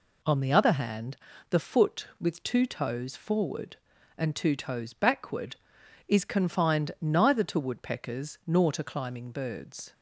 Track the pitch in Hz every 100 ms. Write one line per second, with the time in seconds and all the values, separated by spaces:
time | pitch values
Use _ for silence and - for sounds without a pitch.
0 | _ _ - 143 135 156 240 143 117 110
1 | 117 135 - - _ 170 - 254 214 -
2 | - _ 170 - - 247 254 - 131 120
3 | 127 - - 214 175 - - - _ _
4 | _ - 156 147 165 139 - 123 113 -
5 | 214 269 - 120 95 - _ _ - -
6 | - 202 - 202 180 - 160 156 147 -
7 | 156 156 233 247 196 170 131 117 - 117
8 | - 123 147 - - 175 170 - 143 147
9 | 127 123 123 131 131 92 - - - _